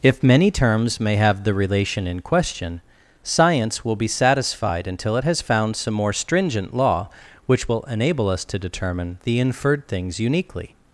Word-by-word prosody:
If 130 0 +4
many 135 +10 +7
terms 120 - +1
may 105 -1 +1
have 105 -2 +3
the 105 0 +1
relation 100 0 -1
in 90 0 -6
question, 90 - -2 0.4
science 160 -10 +2
will 110 -2 -2
be 115 - -1
satisfied 110 -7 +1
until 95 +5 -3
it 130 - -2
has 170 +1 +1
found 110 -1 0
some 110 0 -3
more 105 -1 -1
stringent 165 - -1
law, - - +1 0.4
which 125 -2 +1
will 115 +2 -2
enable 115 - 0
us 90 -2 -2
to 100 - -6
determine 90 -1 -6
the 120 0 0
inferred 140 +3 0
things 90 -3 -6
uniquely. 170 +10 -3
110 Hz, 170 wpm, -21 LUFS, 100-130 Hz, 0.4 s, many